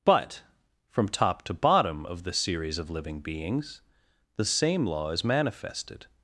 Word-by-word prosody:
But, - - +4 0.5
from - - +1
top - - +1
to - - -5
bottom 75 -2 +4
of 85 0 -10
the 90 - -5
series 80 -4 0
of 85 -1 -7
living 80 -2 -7
beings, 100 - -5 0.5
the 110 - -1
same 155 - +3
law 75 -1 -3
is 85 +7 -1
manifested. 140 +4 -2
85 Hz, 155 wpm, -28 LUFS, 80-120 Hz, 0.5 s, But